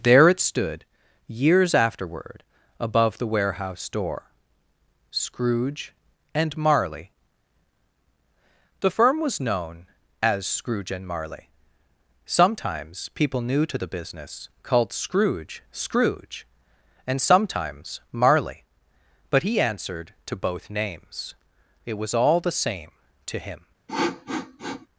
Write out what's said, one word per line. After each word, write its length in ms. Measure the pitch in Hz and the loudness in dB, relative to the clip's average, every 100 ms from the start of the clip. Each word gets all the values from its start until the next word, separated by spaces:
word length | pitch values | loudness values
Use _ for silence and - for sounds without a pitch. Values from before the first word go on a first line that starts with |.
There 260 | 120 127 160 | 8 8 8
it 100 | 185 | 4
stood, 460 | - - 90 80 _ _ _ _ - | -2 -2 -2 -6 _ _ _ _ -14
years 480 | 113 143 185 180 | 0 4 4 4
afterward, 680 | 139 113 - 90 80 - - _ _ _ _ | 4 2 0 -10 -10 -12 -18 _ _ _ _
above 400 | 117 113 113 - | 0 2 2 0
the 80 | 113 | -2
warehouse 600 | 107 101 92 95 90 - | 0 0 -2 -8 -8 -8
door: 440 | 107 90 73 _ _ _ _ _ _ _ _ _ | -4 -4 -6 _ _ _ _ _ _ _ _ _
Scrooge 800 | - - - 123 120 127 147 - _ _ _ _ | -8 -8 -2 0 2 -2 -6 -14 _ _ _ _
and 240 | 156 160 151 | -2 -2 0
Marley. 540 | 156 143 90 76 92 _ _ _ _ _ _ _ _ _ _ _ _ _ _ _ _ _ | 2 2 2 -6 -14 _ _ _ _ _ _ _ _ _ _ _ _ _ _ _ _ _
The 100 | 190 | 0
firm 320 | - 240 311 | 4 4 4
was 220 | 311 - | -2 -2
known 460 | 127 95 82 82 85 _ _ _ | -2 -2 -4 -14 -20 _ _ _
as 240 | 117 101 - | 0 0 -4
Scrooge 460 | - - 107 95 | -6 -4 -6 -4
and 120 | 92 | -8
Marley. 440 | 92 85 80 76 _ _ _ _ _ _ _ _ | -6 -6 -6 -10 _ _ _ _ _ _ _ _
Sometimes 840 | - - 185 220 98 78 78 - - | -4 4 4 4 -6 -6 -8 -14 -14
people 260 | - 147 127 | -2 0 0
new 260 | 120 139 160 | 0 0 0
to 100 | - | -2
the 140 | 92 | -4
business 580 | 87 85 82 73 - - _ | -6 -8 -12 -12 -14 -18 _
called 300 | - 123 117 | 0 2 2
Scrooge 720 | - - 185 208 92 76 - _ | -4 -2 0 0 -2 -8 -16 _
Scrooge, 720 | - - 233 202 92 - - - _ _ _ _ _ - | -12 -2 0 0 -2 -12 -18 -18 _ _ _ _ _ -4
and 120 | 135 | -4
sometimes 800 | - 185 214 - 76 71 - - _ | 6 6 6 -2 -4 -8 -14 -16 _
Marley, 540 | 120 123 151 87 - _ _ _ _ _ _ _ | 4 6 6 2 -10 _ _ _ _ _ _ _
but 100 | 135 | 0
he 180 | 170 247 | 2 0
answered 540 | 123 104 - 85 82 _ - | 0 -2 -8 -10 -10 _ -10
to 80 | |
both 340 | 92 95 87 - | -4 -4 -4 -6
names. 640 | 104 107 82 _ - - - _ _ _ _ - | -4 -4 -8 _ -14 -14 -16 _ _ _ _ -8
It 100 | 107 | -6
was 160 | 107 | -2
all 260 | 117 131 170 | 2 4 2
the 120 | 175 | 0
same 380 | - 123 92 80 _ _ _ | -4 -4 -6 -12 _ _ _
to 140 | - 101 | -10 -8
him. 280 | 101 82 _ _ - - - - - 85 - _ - - - | -8 -14 _ _ -8 -4 -4 -4 -8 -8 -8 _ -12 -12 -14